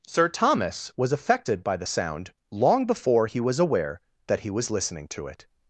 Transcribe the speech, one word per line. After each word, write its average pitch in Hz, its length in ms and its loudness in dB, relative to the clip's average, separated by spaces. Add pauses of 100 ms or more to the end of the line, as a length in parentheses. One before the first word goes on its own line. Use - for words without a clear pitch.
Sir 170 220 2
Thomas 196 680 0
was 127 160 0
affected 139 500 0
by 98 140 0
the - 80 -8
sound 85 480 -4 (200)
long 170 340 2
before 120 400 2
he 117 160 -2
was 127 180 0
aware 101 420 0 (260)
that 101 140 0
he 107 100 -6
was 107 200 -2
listening 87 380 -4
to 73 200 -10
it. - 180 -16 (240)